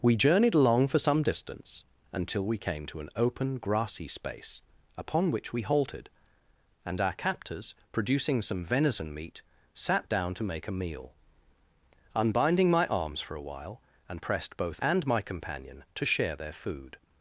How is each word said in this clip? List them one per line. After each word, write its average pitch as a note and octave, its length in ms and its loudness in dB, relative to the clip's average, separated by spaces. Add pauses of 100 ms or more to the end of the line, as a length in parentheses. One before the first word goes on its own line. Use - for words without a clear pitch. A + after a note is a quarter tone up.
We A#2+ 120 6
journeyed F3+ 400 4
along B2+ 320 8
for D3 100 2
some D3+ 240 4
distance, - 640 -4 (280)
until F#2 320 -2
we G#2+ 140 -2
came D2+ 300 -4
to D#2+ 140 -10
an D2+ 140 -10
open B2+ 420 0
grassy G#2+ 500 -2
space, - 540 -8 (360)
upon F3+ 320 0
which - 240 -4
we A#2+ 80 -2
halted, B2+ 480 -2 (760)
and F2+ 160 -4
our F#2+ 140 2
captors, - 640 -6 (160)
producing B2 500 0
some F#2 240 -2
venison A#2 480 0
meat, D#2 300 -12 (320)
sat - 340 -2
down F#2+ 260 0
to - 80 -4
make E2+ 240 -4
a G2 100 -4
meal, D2+ 360 -6 (1000)
unbinding C#3+ 560 4
my E3+ 160 4
arms D#2 340 -2
for - 140 -10
a D2 60 -10
while, C#2+ 400 -12 (280)
and F2 140 -8
pressed - 340 -4
both F2+ 240 -4
and D#3 240 0
my A#2 160 2
companion C#2+ 640 -10 (100)
to - 120 -4
share F2 300 0
their D2+ 160 -10
food. D2 460 -10 (240)